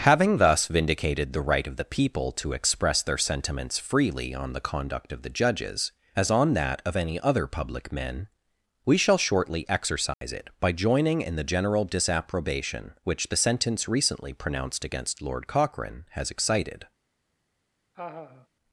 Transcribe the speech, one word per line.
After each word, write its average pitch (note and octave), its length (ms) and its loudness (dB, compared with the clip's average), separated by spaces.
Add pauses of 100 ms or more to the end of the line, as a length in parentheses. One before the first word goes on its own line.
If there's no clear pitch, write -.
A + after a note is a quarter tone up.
Having F3 360 6
thus E2 280 6
vindicated D#2 640 0
the C2+ 140 -2
right C#2 220 2
of C2+ 80 -8
the - 100 -4
people F#2+ 460 0
to - 220 -4
express - 500 0
their C#2 160 -2
sentiments C2+ 580 -2
freely B2 560 0
on C3 200 -6
the - 140 -6
conduct C2+ 460 -6
of B1+ 120 -12
the B1 120 -10
Judges, G#2+ 560 -2 (240)
as G2 140 2
on C3+ 240 4
that C#2 320 0
of E2+ 100 -2
any E2 240 -2
other B2+ 260 2
public C#2 460 -8
men, C2 360 -6 (580)
we C#3+ 100 6
shall F#3+ 220 4
shortly E2+ 500 0
exercise - 640 -2
it - 160 -10 (100)
by F2+ 140 2
joining C3+ 480 2
in E2+ 160 -4
the D#2 80 -2
general G2+ 400 2
disapprobation D2+ 1080 -2 (120)
which - 240 -2
the G#2 80 -2
sentence A#2 540 0
recently A2 420 0
pronounced C2 540 -4
against C2 340 -6
Lord B1+ 280 -6
Cochrane B1 640 -2
has - 180 -6
excited. - 560 -2 (1900)